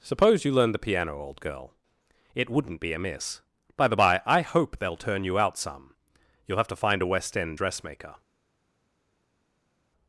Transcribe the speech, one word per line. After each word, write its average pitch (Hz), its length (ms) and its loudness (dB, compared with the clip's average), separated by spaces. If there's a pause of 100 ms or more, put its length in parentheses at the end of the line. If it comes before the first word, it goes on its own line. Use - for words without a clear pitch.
'Suppose 196 400 4
you 139 80 0
learn 123 200 4
the 101 80 -2
piano, 87 360 -2
old 71 240 -12
girl? 67 360 -10 (580)
It 127 160 -2
wouldn't 120 320 -2
be 82 100 -4
amiss. 82 500 -8 (360)
By 139 100 4
the 113 80 2
by, 95 300 6
I 156 160 2
hope - 380 -2
they'll 90 180 -6
turn 98 260 -4
you 92 140 0
out 101 220 0
some. 69 340 -12 (540)
You'll 95 100 -2
have 110 140 -2
to 98 40 -6
find 101 280 0
a 90 40 0
West 92 300 -2
End 82 220 -4
dressmaker. 80 580 -8 (1900)